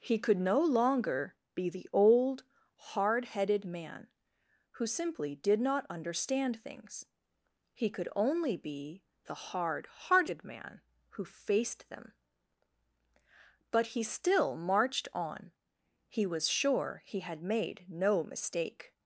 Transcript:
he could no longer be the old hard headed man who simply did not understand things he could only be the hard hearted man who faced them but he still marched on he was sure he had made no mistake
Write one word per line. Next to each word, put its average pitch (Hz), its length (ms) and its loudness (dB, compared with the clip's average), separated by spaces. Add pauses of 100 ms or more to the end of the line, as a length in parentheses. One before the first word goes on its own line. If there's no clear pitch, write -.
he 226 140 2
could 214 220 2
no 185 200 2
longer 240 760 2 (180)
be 185 160 -2
the 175 240 -10
old 240 500 6 (320)
hard 220 480 0
headed 202 400 0
man 170 440 -10 (640)
who 233 160 -4
simply 220 480 -4
did 202 260 2
not 269 300 0
understand 226 680 -2
things - 460 -14 (680)
he 220 200 -2
could - 240 -6
only 269 420 0
be 147 460 -8 (220)
the - 80 -8
hard 165 540 -4
hearted 311 580 0
man - 380 -14 (260)
who - 160 -6
faced - 640 -2
them - 240 -14 (1600)
but 226 160 2
he 226 160 -4
still 220 520 0
marched 190 600 0
on - 360 -6 (560)
he 208 200 0
was 165 200 -2
sure 220 560 0
he - 180 -6
had 170 200 -8
made 185 480 -2
no 180 340 2
mistake - 680 -6 (140)